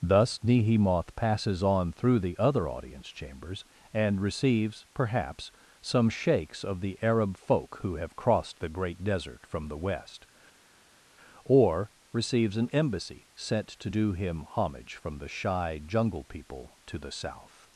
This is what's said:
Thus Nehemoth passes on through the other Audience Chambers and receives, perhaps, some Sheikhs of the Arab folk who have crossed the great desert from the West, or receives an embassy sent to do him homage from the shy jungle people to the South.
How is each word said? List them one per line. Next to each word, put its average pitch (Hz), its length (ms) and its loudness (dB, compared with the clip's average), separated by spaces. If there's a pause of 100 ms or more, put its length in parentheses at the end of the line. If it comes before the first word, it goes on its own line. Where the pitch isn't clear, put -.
Thus 98 420 4
Nehemoth 107 720 4
passes 107 460 0
on 95 300 2
through 120 280 2
the 90 200 -2
other 113 280 2
Audience 64 420 -10
Chambers 67 540 -12 (300)
and 104 260 2
receives, 110 760 0
perhaps, 113 560 -4 (280)
some 117 300 4
Sheikhs - 540 0
of 98 180 -4
the 95 220 -4
Arab 110 340 2
folk - 440 0
who 92 140 -2
have 80 200 -6
crossed - 440 2
the 90 100 -4
great 90 340 -6
desert 92 420 -4
from - 220 -8
the 73 100 -8
West, 85 480 -6 (1160)
or 104 480 6 (220)
receives 113 440 0
an 117 140 -2
embassy 143 640 -4
sent - 320 -4
to - 220 -12
do 104 260 0
him 87 300 -4
homage 76 520 -4
from 76 240 -10
the 69 100 -10
shy 87 560 -4
jungle 90 400 -2
people 69 600 -14
to - 120 -10
the - 140 -10
South. - 500 -12 (120)